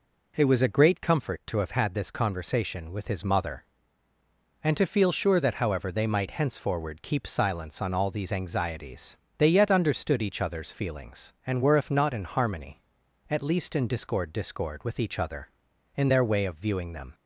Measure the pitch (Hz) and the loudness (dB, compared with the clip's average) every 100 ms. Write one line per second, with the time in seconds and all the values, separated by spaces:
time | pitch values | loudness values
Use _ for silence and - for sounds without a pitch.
0 | _ _ _ - 139 127 123 - 156 180 | _ _ _ 2 4 6 4 6 6 4
1 | - 160 - 90 - 107 92 131 107 95 | 2 2 0 -6 -2 -2 0 0 0 -2
2 | 95 - 113 92 - 123 101 90 82 98 | -4 -2 -2 -2 -2 -2 -2 -6 -6 -8
3 | - 95 98 95 85 65 _ _ _ _ | -4 -4 2 2 0 -10 _ _ _ _
4 | _ _ _ _ _ _ 151 151 190 208 | _ _ _ _ _ _ -2 0 2 4
5 | 185 - 196 185 131 - 117 92 95 92 | 2 4 2 4 2 0 0 0 -2 0
6 | 110 104 98 - 143 - 107 87 80 78 | 0 0 -2 -2 -2 -2 -2 -2 -4 -10
7 | - 147 - - 104 87 78 - 95 92 | -4 -4 -2 0 0 0 -8 -6 -2 0
8 | 98 98 92 98 92 107 85 80 71 62 | 0 -2 -4 -4 -2 -2 -4 -6 -10 -8
9 | - - _ - 156 180 208 190 160 127 | -8 -10 _ 2 4 6 6 4 4 0
10 | - 127 104 - 90 82 78 - 95 73 | 0 0 0 -2 -4 -4 -10 -6 -6 -6
11 | 58 - - _ - 127 135 151 - 143 | -12 -12 -12 _ -4 0 4 4 2 0
12 | 147 120 90 - 117 85 69 - _ _ | 0 -2 -4 0 0 -2 -10 -18 _ _
13 | _ _ _ 151 143 175 - 151 120 117 | _ _ _ -4 0 0 0 -2 0 -2
14 | - 104 85 104 - - 80 76 120 - | -2 -2 -2 -4 -4 -4 -6 -4 -6 -4
15 | 110 - 85 73 - _ _ _ _ - | -4 -2 -4 -6 -12 _ _ _ _ -2
16 | 139 131 120 104 95 78 104 95 85 80 | 4 4 4 2 0 -2 -2 -2 -4 -10
17 | 67 - | -12 -16